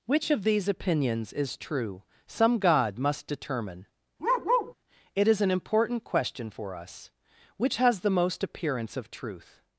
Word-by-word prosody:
"Which 305 +4 +2
of 260 -10 +2
these 210 -2 +2
opinions 140 - 0
is 140 -3 -3
true, 110 -10 -5 0.2
some 225 +1 +3
God 150 - +4
must 145 +3 -1
determine. 115 -11 -6 1.3
It 200 +2 +3
is 220 -1 +5
an 190 -2 +3
important 225 +5 +1
question 120 -3 -2
for 100 -2 -8
us, 85 -1 -13 0.5
Which 255 +6 +1
has 245 -5 +4
the 205 - +2
most 180 -1 +1
appearance 135 - -3
of 115 -4 -6
truth? 100 -8 -11
155 Hz, 145 wpm, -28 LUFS, -, 1.3 s, is